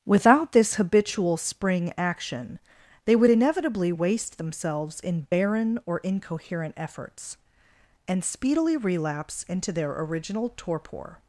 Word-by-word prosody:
Without 235 Hz, +10 st, +7 dB
this 230 Hz, -4 st, +5 dB
habitual 205 Hz, -3 st, +2 dB
spring 175 Hz, +1 st, -2 dB
action 175 Hz, -8 st, -4 dB, 0.5 s
they 225 Hz, -, +6 dB
would 235 Hz, +1 st, +7 dB
inevitably 235 Hz, -, +3 dB
waste 175 Hz, +6 st, -2 dB
themselves 155 Hz, -1 st, -6 dB
in 170 Hz, -5 st, -5 dB
barren 220 Hz, +6 st, +1 dB
or 170 Hz, 0 st, -3 dB
incoherent 170 Hz, -3 st, -6 dB
efforts, 160 Hz, -2 st, -11 dB, 0.7 s
and 185 Hz, 0 st, -1 dB
speedily 315 Hz, -, +1 dB
relapse 155 Hz, -, -3 dB
into 185 Hz, +3 st, -4 dB
their 160 Hz, -4 st, -3 dB
original 165 Hz, +10 st, -5 dB
torpor. 160 Hz, -3 st, -8 dB
180 Hz, 115 wpm, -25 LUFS, 165-225 Hz, 0.7 s, Without